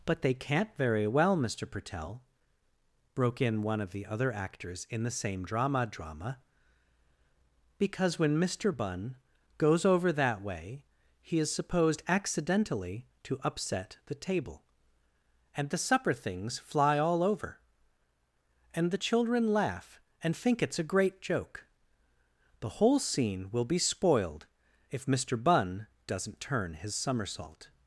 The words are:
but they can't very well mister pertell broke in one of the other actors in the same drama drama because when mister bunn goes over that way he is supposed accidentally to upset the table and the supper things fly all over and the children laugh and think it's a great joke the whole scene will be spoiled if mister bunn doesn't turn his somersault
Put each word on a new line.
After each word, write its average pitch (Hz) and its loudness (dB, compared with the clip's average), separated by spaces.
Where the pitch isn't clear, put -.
but 165 0
they 131 4
can't 147 0
very 110 4
well 156 4
mister 120 -2
pertell 95 -8
broke 123 2
in 110 2
one 107 0
of 92 -4
the 101 -8
other 110 0
actors 95 -8
in 113 -4
the 120 -2
same 95 -4
drama 127 0
drama 87 -8
because 185 0
when 151 4
mister 185 0
bunn 110 -4
goes 160 4
over 180 4
that 127 0
way 98 -8
he - -2
is 156 0
supposed 165 2
accidentally 160 -2
to - -4
upset - -4
the 139 -8
table 135 -4
and 143 -4
the 180 -2
supper 254 2
things 104 -6
fly 147 2
all 170 2
over 196 -2
and 170 0
the 190 -2
children 233 2
laugh 143 -2
and 165 0
think 240 2
it's - -2
a 156 -4
great 190 2
joke - -6
the 110 -8
whole 254 6
scene 95 -2
will 120 0
be 170 0
spoiled 101 2
if - -6
mister 131 0
bunn 110 0
doesn't 101 -6
turn 92 -4
his 104 -10
somersault 95 -6